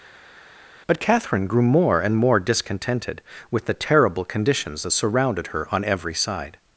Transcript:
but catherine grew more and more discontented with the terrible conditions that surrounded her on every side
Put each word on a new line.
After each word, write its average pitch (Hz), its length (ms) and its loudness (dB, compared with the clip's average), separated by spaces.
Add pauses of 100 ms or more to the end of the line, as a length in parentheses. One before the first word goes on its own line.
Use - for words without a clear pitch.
(880)
but - 140 0
catherine 113 460 0
grew 117 160 2
more 120 380 4
and 107 140 0
more 117 240 4
discontented 98 840 -4 (280)
with 117 140 -2
the 107 80 -2
terrible 98 520 2
conditions 104 580 -2
that 87 100 -4
surrounded 113 580 0
her 78 220 -6
on 101 140 -2
every 90 300 -2
side 82 420 -6 (200)